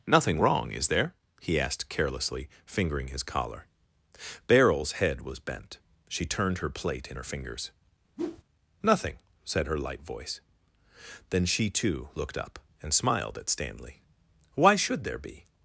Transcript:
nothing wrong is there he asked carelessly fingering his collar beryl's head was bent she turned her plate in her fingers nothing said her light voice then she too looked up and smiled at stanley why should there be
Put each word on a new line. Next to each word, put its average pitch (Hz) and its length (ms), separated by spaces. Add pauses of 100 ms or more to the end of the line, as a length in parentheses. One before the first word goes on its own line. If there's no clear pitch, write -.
nothing 110 320
wrong 107 320
is 57 160
there 117 260 (260)
he 80 200
asked - 300
carelessly 65 600 (160)
fingering 71 440
his 64 140
collar 58 440 (800)
beryl's 95 460
head 71 280
was 64 180
bent - 380 (320)
she - 160
turned 95 320
her 76 120
plate 67 420
in 65 60
her 62 80
fingers 60 480 (1120)
nothing 196 340 (280)
said - 220
her 76 120
light 67 240
voice - 380 (880)
then 90 160
she 107 240
too 78 460
looked 73 220
up - 220 (220)
and 76 120
smiled 101 440
at - 120
stanley 58 540 (520)
why 185 200
should 202 280
there 64 160
be - 260 (200)